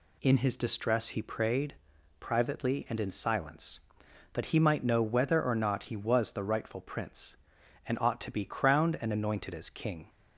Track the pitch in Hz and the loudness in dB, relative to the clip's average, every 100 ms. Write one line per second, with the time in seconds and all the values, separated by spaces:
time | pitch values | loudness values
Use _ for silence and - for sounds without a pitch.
0 | _ _ 139 127 127 - 120 - - 113 | _ _ 2 4 2 0 -2 0 0 0
1 | - 113 - - 113 127 143 - _ - | 0 -4 -6 -2 0 0 -2 -8 _ -20
2 | _ _ - 117 123 139 127 139 - 113 | _ _ 0 0 2 0 -2 -2 -2 -4
3 | 98 - 120 110 76 - - - _ _ | -2 -2 0 0 -2 -10 -10 -10 _ _
4 | - - - - - 160 160 151 120 117 | -20 -20 -6 -6 2 4 4 4 2 2
5 | 110 120 135 160 135 113 107 101 - 107 | 4 2 2 2 2 0 0 -2 -4 -6
6 | 104 123 107 - 101 113 - 95 - - | 2 2 2 -4 -2 -2 -4 -14 -8 -8
7 | 87 - - - _ _ - - - 117 | -8 -10 -14 -16 _ _ -20 -18 -6 0
8 | 117 120 - 110 98 - 135 143 165 156 | 0 0 -6 -4 -6 2 4 4 2 0
9 | 113 107 107 104 - 82 - - 110 85 | -2 0 -2 -2 -4 -8 -10 -8 -8 -8
10 | 82 _ _ | -14 _ _